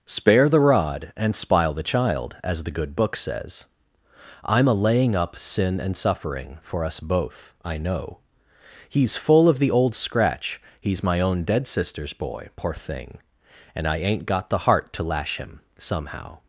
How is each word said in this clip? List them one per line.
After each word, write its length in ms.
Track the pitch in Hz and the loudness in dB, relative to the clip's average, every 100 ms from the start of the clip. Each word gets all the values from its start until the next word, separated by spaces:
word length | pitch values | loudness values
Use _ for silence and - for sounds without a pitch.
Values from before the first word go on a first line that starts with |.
Spare 440 | - - - 117 147 | -4 2 6 6 6
the 100 | 151 | 4
rod 540 | 143 120 78 69 - | 4 4 2 -6 -10
and 200 | - 110 | -4 -2
spile 380 | - - 90 82 | -2 2 2 2
the 100 | 73 | -2
child, 520 | 78 123 123 69 60 - | -2 0 0 -2 -6 -8
as 200 | - 82 | -6 -4
the 80 | 82 | -4
Good 240 | 80 73 | -6 -6
Book 200 | 73 110 | -2 -2
says. 500 | - - 57 - - - _ _ _ _ _ - - | -2 -4 -6 -10 -14 -16 _ _ _ _ _ -20 -14
I'm 240 | - 110 135 | 0 4 4
a 60 | |
laying 420 | 104 107 120 127 | 4 4 4 4
up 220 | 95 87 - | 2 -2 -4
sin 420 | - - 92 92 | -2 0 0 0
and 160 | 95 | -2
suffering 640 | 95 - - 80 67 65 67 | 0 0 -2 -4 -8 -10 -16
for 220 | - 90 | -8 -6
us 160 | 80 - | -4 -6
both, 540 | 80 90 73 - - _ | -2 -2 -2 -10 -20 _
I 140 | 85 78 | -10 -6
know. 400 | 87 85 67 - _ _ _ _ - - - | -4 -4 -6 -16 _ _ _ _ -20 -20 -4
He's 260 | 143 127 | 0 0
full 320 | - - 156 170 | 0 4 6 6
of 120 | 131 | 4
the 120 | 139 | 2
Old 220 | 120 127 | 2 2
Scratch, 680 | - - 120 98 65 - - - _ | 0 -2 2 2 0 -10 -10 -18 _
he's 240 | 104 95 | -2 0
my 160 | 95 87 | 0 2
own 240 | 92 90 | 2 0
dead 240 | 82 113 135 | 0 0 0
sister's 480 | - 87 - 73 | -2 -2 -4 -10
boy, 340 | - 71 55 - - | -8 -8 -8 -14 -8
poor 180 | 87 | -6
thing, 440 | 78 - 67 60 - _ _ _ - - - | -6 -8 -8 -10 -18 _ _ _ -20 -12 -4
and 100 | 78 | -2
I 120 | 80 | 0
ain't 280 | 92 107 - | 0 -2 -2
got 240 | 95 - | -4 -2
the 80 | 95 | 0
heart 340 | - 95 - | 2 2 0
to 100 | - | -6
lash 320 | 82 76 69 - | -4 -4 -4 -10
him, 240 | - - _ _ | -12 -16 _ _
somehow. 640 | - 87 73 85 85 - | -6 -6 -6 -12 -14 -18